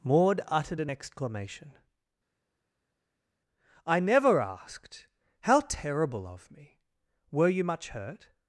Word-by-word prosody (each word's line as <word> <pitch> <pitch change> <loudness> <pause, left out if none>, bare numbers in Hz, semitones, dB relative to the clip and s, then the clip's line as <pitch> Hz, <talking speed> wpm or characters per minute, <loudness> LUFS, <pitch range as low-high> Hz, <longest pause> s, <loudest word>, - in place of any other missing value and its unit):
Maud 175 +9 +4
uttered 155 +1 -2
an 150 -3 -4
exclamation. 130 +1 -10 2.1
"I 165 +1 +3
never 260 +8 +5
asked! 440 0 -12 0.4
How 280 - +6
terrible 145 - -4
of 90 +1 -19
me. 145 -1 -26 0.5
Were 160 +4 +3
you 185 +1 +1
much 170 -2 -5
hurt?" 100 - -13
155 Hz, 105 wpm, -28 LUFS, 140-185 Hz, 2.1 s, How